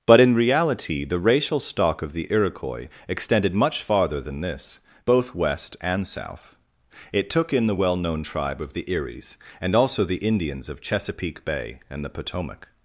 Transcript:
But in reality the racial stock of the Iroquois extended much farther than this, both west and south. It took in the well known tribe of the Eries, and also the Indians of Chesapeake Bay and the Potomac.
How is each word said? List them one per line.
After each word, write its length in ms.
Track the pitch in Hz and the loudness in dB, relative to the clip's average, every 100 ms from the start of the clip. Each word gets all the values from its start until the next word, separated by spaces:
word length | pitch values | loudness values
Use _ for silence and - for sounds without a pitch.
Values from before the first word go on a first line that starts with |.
But 140 | - 117 | 10 10
in 160 | 127 | 10
reality 680 | 117 117 143 170 123 - 73 | 6 4 2 2 -2 -2 -4
the 140 | 69 87 | -2 0
racial 400 | 98 135 - 147 | 2 2 0 -2
stock 420 | - - 85 80 | -2 0 0 0
of 120 | 76 | -6
the 140 | 82 80 | -6 -2
Iroquois 580 | 107 95 - 76 60 60 - - | 0 0 -2 -8 -8 -12 -16 -8
extended 460 | 90 - 113 98 | -6 0 2 2
much 300 | 95 147 - | 2 0 -2
farther 360 | - 104 85 73 | 0 2 2 -2
than 220 | 67 69 | -6 -6
this, 380 | 87 67 - - _ _ | -6 -8 -12 -16 _ _
both 300 | - 127 123 | 2 2 2
west 420 | 85 78 73 - - | -2 0 0 -6 -6
and 260 | 90 92 92 | -4 -2 -2
south. 480 | - - - - _ _ _ _ - - | -4 -6 -12 -18 _ _ _ _ -20 -4
It 180 | 101 95 | -2 0
took 220 | 165 160 | 0 2
in 140 | 135 113 | 2 2
the 80 | |
well 220 | 95 92 90 | 2 2 2
known 280 | 85 80 | 0 -2
tribe 380 | 78 80 69 71 | -4 -4 -4 -6
of 120 | 82 | -8
the 120 | 87 - | -8 -4
Eries, 480 | 87 65 60 - - - - | -4 -4 -10 -14 -16 -20 -6
and 140 | 92 | 0
also 300 | 107 131 - | 2 2 2
the 120 | 90 92 | 0 0
Indians 520 | 107 110 78 67 65 | 0 0 0 -6 -10
of 120 | 71 | -10
Chesapeake 640 | - 104 - - 87 76 | -4 -4 -4 -6 -8 -6
Bay 360 | - 73 57 65 _ | -6 -6 -6 -12 _
and 160 | 71 | -8
the 60 | 71 | -8
Potomac. 580 | - 76 90 80 - - _ | -8 -6 -6 -6 -10 -20 _